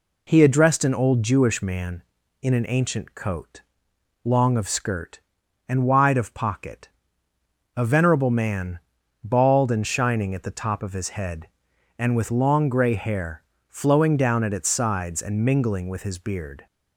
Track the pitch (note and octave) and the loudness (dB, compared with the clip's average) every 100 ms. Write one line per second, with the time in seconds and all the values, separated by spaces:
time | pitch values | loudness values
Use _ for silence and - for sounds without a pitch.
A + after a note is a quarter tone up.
0 | _ _ - D#3+ D3 C3+ D#3+ - C#3 A2+ | _ _ 2 6 6 6 4 4 -2 2
1 | C3 B2+ A2 C3+ B2 - G2 F#2 F2 F2 | 2 2 2 2 2 0 -4 -4 -6 -10
2 | _ _ _ _ C3 B2 A2+ B2+ B2 A#2 | _ _ _ _ 0 0 0 -2 -2 -6
3 | - - G#2 E2 - - _ _ _ _ | -10 -10 -6 -6 -10 -20 _ _ _ _
4 | _ _ A#2 B2 B2 A#2+ G2 - - F2+ | _ _ 0 2 2 0 -2 -6 -4 -6
5 | E2 - _ _ _ _ - C3 B2 C3+ | -8 -18 _ _ _ _ -4 -2 2 4
6 | C#3 C3 G#2+ - A2+ F#2+ C#2+ A1 - _ | 4 2 -2 -4 -4 -4 -14 -16 -20 _
7 | _ _ _ _ _ _ _ - A#2 D3+ | _ _ _ _ _ _ _ -4 0 4
8 | F3 D3+ C3 A#2 A2 G2 F2+ F2+ _ _ | 4 4 2 0 0 -4 -6 -10 _ _
9 | _ _ G#2 B2 C3 C#3 C3 A2+ G#2 - | _ _ -2 2 4 4 2 0 -2 -2
10 | B2 A#2 G2 F#2 - - A2+ G#2 G#2 F#2+ | 0 0 -2 -6 -8 -6 -6 -4 -6 -8
11 | F2+ - F#2 D#2+ - _ _ _ _ - | -8 -8 -8 -8 -14 _ _ _ _ -6
12 | A#2+ A#2+ G#2+ A#2+ C3+ D3+ D3+ B2+ B2 G#2+ | -2 -2 -2 0 2 2 0 0 0 0
13 | A2+ G2+ E2 D#2+ _ _ _ - C#3+ C#3+ | -4 -6 -6 -12 _ _ _ -4 2 4
14 | D#3+ D3 B2+ A#2 A2 G2 - - A#2 F#2+ | 4 2 0 0 -2 -2 -4 -2 -2 -2
15 | F2 E2 - G#2 A#2 C#3 A#2 F#2+ F2+ F#2+ | -6 -8 -6 -2 0 0 0 -4 -6 -8
16 | G2+ F2 G#2+ F#2+ D2 C#2+ - _ _ | -8 -8 -8 -8 -8 -16 -20 _ _